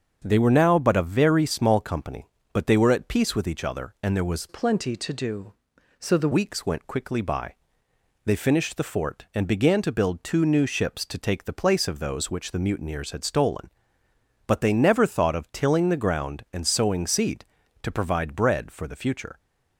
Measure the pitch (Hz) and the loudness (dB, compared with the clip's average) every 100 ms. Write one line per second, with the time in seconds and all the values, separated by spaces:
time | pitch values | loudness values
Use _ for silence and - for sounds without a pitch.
0 | _ _ 95 107 120 131 170 175 123 98 | _ _ 2 4 6 6 6 4 4 2
1 | 85 104 151 160 151 - 113 107 - 82 | 2 2 4 4 2 2 4 4 2 -6
2 | 71 65 - _ _ - - 107 117 123 | -6 -12 -14 _ _ -4 4 4 6 2
3 | - 240 226 110 95 80 73 65 64 _ | 0 -2 0 -2 -4 -4 -6 -6 -12 _
4 | 101 98 87 82 - - 240 220 127 113 | -2 0 0 -4 -8 -4 -2 0 -2 -6
5 | - 139 120 104 98 _ _ _ _ _ | -8 -6 -6 -6 -10 _ _ _ _ _
6 | - 170 147 139 202 - - 80 - 131 | -2 0 2 0 0 -6 -4 -6 -4 -8
7 | - 123 92 69 60 _ _ _ _ _ | -4 -4 -2 -4 -6 _ _ _ _ _
8 | _ _ - 104 131 151 - - - 104 | _ _ -2 0 2 0 0 -8 -6 -4
9 | 76 - - 107 95 101 139 202 180 113 | -4 -8 -8 -4 -2 2 4 2 0 0
10 | 95 87 - 165 160 147 139 - 90 - | 0 -2 -2 0 4 2 2 0 -4 -4
11 | - 95 - 95 - - 185 196 - 76 | -10 -6 -4 -4 -6 -2 0 0 -2 -4
12 | 76 69 - 90 - 90 95 101 78 76 | -6 -6 -6 -6 -6 -2 -2 -2 -6 -8
13 | 71 78 - 147 131 71 - _ _ _ | -8 -8 -4 0 -2 -4 -14 _ _ _
14 | _ _ _ _ - 107 110 107 160 226 | _ _ _ _ -4 0 2 4 4 4
15 | 220 - 82 82 - - 139 160 175 165 | 0 2 0 0 -8 -2 0 2 2 0
16 | 107 80 71 73 - 90 82 - 110 92 | 0 -2 -4 -10 -10 -6 -2 0 0 0
17 | 87 - 220 - - _ _ _ - 104 | 0 0 -2 -4 -14 _ _ _ -6 -4
18 | 87 85 80 73 123 82 - - 73 - | 0 0 -2 0 0 0 -4 -12 -12 -6
19 | 131 131 - - _ _ _ | -6 -6 -10 -18 _ _ _